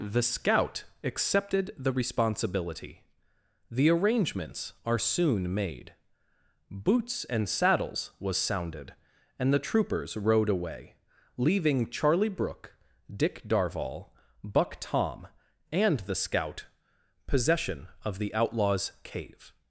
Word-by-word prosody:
The 110 +4 0
scout 120 0 +2 0.2
accepted 200 0 +1
the 135 0 0
responsibility; 110 -8 -2 0.7
the 135 +7 +4
arrangements 170 - +1
are 115 0 +1
soon 115 - +2
made; 95 -11 -4 0.8
"boots 235 - +1
and 110 -4 -1
saddles" - - +2
was 95 -1 -2
sounded, 85 -7 -2 0.4
and 130 +2 +2
the 140 - +5
troopers 220 - -1
rode 110 0 +3
away, 90 -4 -3 0.4
leaving 145 - +2
Charlie 160 - +3
Brooke, 190 - -6 0.4
Dick - - -1
Darvall, - - -1 0.3
Buck - - +1
Tom, - - -2 0.4
and 185 - +3
the 95 -1 -5
scout - - -1 0.6
possession 120 - +1
of 105 -3 -4
the 105 0 -4
outlaws' 105 -3 +1
cave. - - -11
115 Hz, 105 wpm, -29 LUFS, 100-160 Hz, 0.8 s, the